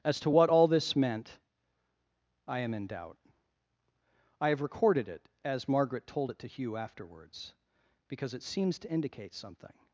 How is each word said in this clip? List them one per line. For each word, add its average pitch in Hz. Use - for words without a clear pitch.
As 147
to 156
what 165
all 165
this 160
meant, 123
I 127
am 120
in 101
doubt. 85
I 151
have 147
recorded 147
it 82
as 135
Margaret 135
told 135
it 117
to 123
Hugh 120
afterwards 85
because 131
it 120
seems 190
to 147
indicate 139
something. -